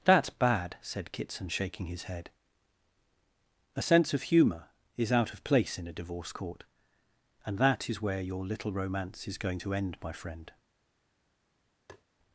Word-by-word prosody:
"That's 185 Hz, 0 st, +8 dB
bad," 115 Hz, -9 st, +2 dB
said -, -, -7 dB
Kitson, 95 Hz, -, -6 dB
shaking 95 Hz, +2 st, -3 dB
his 90 Hz, +1 st, -7 dB
head. 85 Hz, -2 st, -9 dB, 1.4 s
"A -, -, -2 dB
sense 170 Hz, -3 st, +6 dB
of 140 Hz, -, 0 dB
humour 85 Hz, -, +5 dB, 0.3 s
is 120 Hz, -1 st, 0 dB
out 120 Hz, -3 st, +4 dB
of -, -, -16 dB
place -, -, +3 dB
in 85 Hz, -1 st, -8 dB
a 85 Hz, -, -10 dB
divorce 85 Hz, 0 st, -7 dB
court, -, -, -8 dB, 0.8 s
and 100 Hz, -2 st, -4 dB
that 130 Hz, -3 st, +4 dB
is 110 Hz, -2 st, -3 dB
where 95 Hz, -2 st, -1 dB
your 95 Hz, 0 st, -5 dB
little 110 Hz, +1 st, -4 dB
romance 95 Hz, 0 st, -4 dB
is 100 Hz, -, -5 dB
going 90 Hz, -2 st, -3 dB
to 100 Hz, +2 st, -4 dB
end, 95 Hz, -3 st, -3 dB
my -, -, -6 dB
friend." 80 Hz, -1 st, -11 dB
95 Hz, 155 wpm, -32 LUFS, 90-115 Hz, 1.4 s, That's